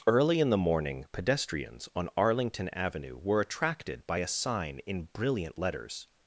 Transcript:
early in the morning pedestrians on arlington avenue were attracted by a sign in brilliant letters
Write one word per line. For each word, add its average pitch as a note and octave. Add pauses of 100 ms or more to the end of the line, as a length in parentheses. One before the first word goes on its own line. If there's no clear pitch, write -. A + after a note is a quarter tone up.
early D3
in D3
the G#2+
morning D#2
pedestrians D2
on F2
arlington A2+
avenue C#2+
were G2+
attracted G#2
by F2
a F2
sign E2
in F#2
brilliant G#2
letters C#2+ (200)